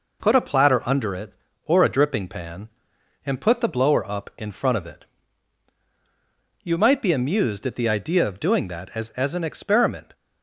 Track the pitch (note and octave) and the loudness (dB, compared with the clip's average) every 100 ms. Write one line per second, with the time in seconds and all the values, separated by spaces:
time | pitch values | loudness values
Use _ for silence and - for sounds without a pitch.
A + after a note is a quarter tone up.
0 | _ _ G3+ A#3+ - C3+ C#3+ B2+ A#2 C#3 | _ _ 2 2 2 2 4 2 0 -2
1 | A2 F#2 G#2 _ _ _ - F3+ C3 B2+ | -2 -6 -8 _ _ _ 0 4 4 4
2 | C#3+ A#2 F2+ G2 E2+ E2+ G#2+ _ _ _ | 0 0 -6 -8 -10 -10 -14 _ _ _
3 | _ _ - C3+ - A#3+ F3+ B2+ C3+ C#3 | _ _ -6 -2 0 2 0 2 2 2
4 | G2 G2+ - - G#2+ F#2+ C3+ A#2 E2 D#2 | 0 -6 -8 -10 -10 -2 0 0 -4 -16
5 | - _ _ _ _ _ _ _ _ _ | -20 _ _ _ _ _ _ _ _ _
6 | _ _ _ _ _ _ F3 E3+ A3 C#4 | _ _ _ _ _ _ -4 2 2 2
7 | G3 C#3 C3 G#3+ C3+ G2+ B2+ - A2+ G#2+ | 0 0 0 0 0 -2 -6 -2 0 0
8 | G2 F3+ A#2+ F#2 E3+ A3 F#2+ E2+ F#2+ A2+ | 0 0 0 -2 -2 0 -2 -8 -8 -8
9 | A2 - C#3 E3+ E3 - - A3 G3+ E2+ | -8 -4 -4 -4 -6 -8 0 2 2 -2
10 | - - _ _ | -14 -20 _ _